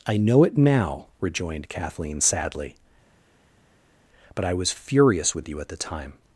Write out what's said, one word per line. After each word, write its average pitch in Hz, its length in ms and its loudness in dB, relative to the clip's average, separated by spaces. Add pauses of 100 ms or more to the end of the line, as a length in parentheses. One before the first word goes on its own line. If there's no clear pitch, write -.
"I 107 100 0
know 117 260 6
it - 140 2
now," 127 520 2 (100)
rejoined 82 500 -6
Kathleen 78 520 -8
sadly, 76 540 -4 (1600)
"but 98 100 -4
I 90 80 -2
was 90 200 -2
furious 127 640 2
with 78 160 -10
you 73 120 -10
at 71 80 -12
the - 80 -14
time. 71 380 -10 (200)